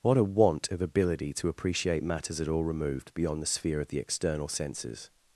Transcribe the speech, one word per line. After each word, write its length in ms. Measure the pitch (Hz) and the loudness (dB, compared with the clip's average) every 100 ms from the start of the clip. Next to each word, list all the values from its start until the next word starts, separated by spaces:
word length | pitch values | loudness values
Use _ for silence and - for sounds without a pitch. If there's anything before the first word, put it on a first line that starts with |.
What 140 | 120 131 | 6 4
a 60 | |
want 480 | 101 98 104 76 - | 4 6 6 6 -4
of 100 | 90 | -4
ability 500 | 87 101 90 80 71 | 0 2 2 0 -4
to 140 | - 85 | -2 -4
appreciate 540 | - 90 87 92 80 | 0 -2 0 0 -2
matters 400 | 78 82 - 80 | -2 -4 -6 -4
at 60 | 76 | 0
all 160 | 80 | 0
removed 500 | 80 80 76 67 - | 0 -2 -2 -4 -8
beyond 260 | - 82 76 | -4 -2 -2
the 140 | 76 | -4
sphere 260 | - 82 76 | -2 -2 -2
of 100 | 73 | -2
the 100 | 71 | -6
external 480 | - - 85 76 73 | -4 -2 -2 -2 -4
senses! 640 | - 73 - 60 53 - _ _ | -6 -6 -6 -10 -12 -16 _ _